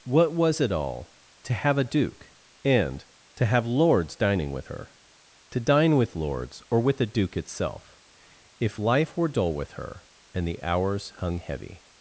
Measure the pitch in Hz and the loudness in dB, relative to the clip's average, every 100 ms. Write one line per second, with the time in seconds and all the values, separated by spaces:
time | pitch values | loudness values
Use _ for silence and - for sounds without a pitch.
0 | 123 139 165 165 165 151 123 85 71 62 | 2 2 2 2 0 2 0 0 -2 -6
1 | - _ _ _ - 117 147 139 127 151 | -12 _ _ _ -6 0 2 2 0 0
2 | 101 - - _ _ _ 139 123 73 67 | 0 -4 -20 _ _ _ 2 2 2 -4
3 | - _ _ - 110 123 117 123 165 113 | -14 _ _ -2 0 2 0 2 4 4
4 | 82 - 104 98 71 67 - - - _ | 0 -2 0 0 -2 -6 -10 -14 -14 _
5 | _ _ _ _ _ 127 117 143 160 147 | _ _ _ _ _ -4 2 4 6 4
6 | 113 82 78 64 64 - - 117 123 135 | 2 0 -4 -4 -8 -12 -2 2 2 0
7 | 113 110 95 90 - - 76 - - - | 0 0 0 -2 -8 -6 -6 -6 -18 -20
8 | _ _ - - _ _ 110 - 107 131 | _ _ -20 -20 _ _ -4 -2 0 0
9 | 156 - 165 123 90 73 71 - - - | 0 -2 -2 0 0 -2 -6 -10 -12 -14
10 | _ _ _ 92 85 85 80 87 95 101 | _ _ _ -4 -4 -4 -2 0 0 -4
11 | - - 90 85 - 65 50 92 _ _ | -8 -8 -6 -6 -6 -10 -10 -18 _ _